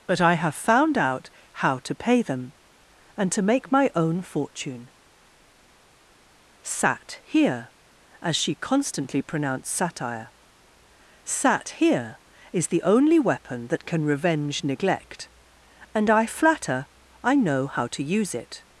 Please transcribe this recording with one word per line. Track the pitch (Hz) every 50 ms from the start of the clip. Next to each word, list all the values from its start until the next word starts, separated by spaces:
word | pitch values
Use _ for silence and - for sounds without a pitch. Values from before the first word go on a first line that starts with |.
| _
But | - 185 170
I | 180 170 175
have | 160 175 160 -
found | - - - 220 254 302 320 285
out | 220 151 131 131 131 - - - - - _ - -
how | - 156 135 127
to | _ - 151
pay | _ - 233 247 247
them, | 220 - 135 127 127 127 - _ _ _ _ _ _ _ _ _ _ - _
and | - 202 185
to | - 226
make | 185 202 233 269 - -
my | 269 269 277 - -
own | 170 160 165 165 185
fortune. | 180 - - 151 139 - _ - - 151 127 117 123 131 _ _ _ _ _ _ _ _ _ _ _ _ _ _ _ _ _ _ _ _ _ _ _ _ _ _ _ _ _ _ _ _ _ _ -
Sat | - - - - 135 127 - - - - - _
here, | - - 311 302 202 131 117 117 - _ _ _ _ _ _ _ _ - -
(as | - 175 151
she | - - - -
constantly | _ - - 262 277 277 - - - 139 127 - 139
pronounced | - - - 151 147 135 131 131 - -
satire) | - - 190 170 - - 147 120 120 113 113 - _ _ _ _ _ _ _ _ _ _ _ _ _ _ - _ - _ _
sat | - - - - 262 214 - - - -
here | - 320 339 262 143 120 110 - - _ _ _ - - -
is | - 185 151 -
the | 175 165
only | - 165 202 247 285 311 330 330
weapon | 262 185 131 - _ - 131 120 117
that | 123 160 - -
can | - 175 165 151
revenge | 147 147 139 156 175 160 151 147 143 139 - -
neglect, | 139 135 - 196 190 151 - - - - - - - _ _ _ _ _ _ _ _ - - - _ _
and | 220 208 208
I | 214 220 226
flatter | 220 - - 311 320 320 311 - - 131 127 135 - _ - _ _ - - -
I | 240 277
know | 285 233 160 139 131 131
how | 147 - 147 123 120
to | - - 139
use | 143 185 220 214 170 -
it. | 117 107 _ - - - _ _ _